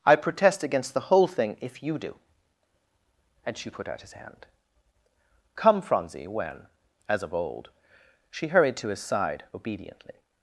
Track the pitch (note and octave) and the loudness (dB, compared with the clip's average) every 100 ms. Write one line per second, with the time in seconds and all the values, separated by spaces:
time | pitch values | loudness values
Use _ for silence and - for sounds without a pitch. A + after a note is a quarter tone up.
0 | - D3+ - D#3+ G3 F3+ C#3 C#3 - C3 | 6 6 4 4 4 4 -2 -2 0 -4
1 | - F#3+ F3+ - G#2+ - B2 - C#3+ D3+ | 4 4 6 2 -2 -4 -10 -8 -8 -6
2 | - - _ _ _ _ _ _ _ _ | -8 -12 _ _ _ _ _ _ _ _
3 | _ _ _ _ - A2 A2+ - - - | _ _ _ _ -10 -10 -12 -10 -10 -10
4 | - - - - - _ _ _ _ _ | -14 -18 -18 -20 -20 _ _ _ _ _
5 | _ _ _ _ _ - A3 G#3 - G#2 | _ _ _ _ _ 2 4 4 2 0
6 | E2+ C2+ E2 G#2+ E2 C#2 - _ _ _ | 0 -12 -8 -6 -6 -10 -20 _ _ _
7 | - G#2 F2 F2 E2+ A1+ A#1 _ _ - | -4 -2 -2 -4 -4 -8 -16 _ _ -20
8 | _ _ _ - D#3+ F3+ C#3 B2 A2 G2 | _ _ _ -10 2 4 4 2 -6 -6
9 | - G#2+ F2 D2 - G2+ A2+ G2+ - - | -2 -2 0 -4 -10 -12 -8 -10 -12 -18
10 | - - _ _ | -20 -20 _ _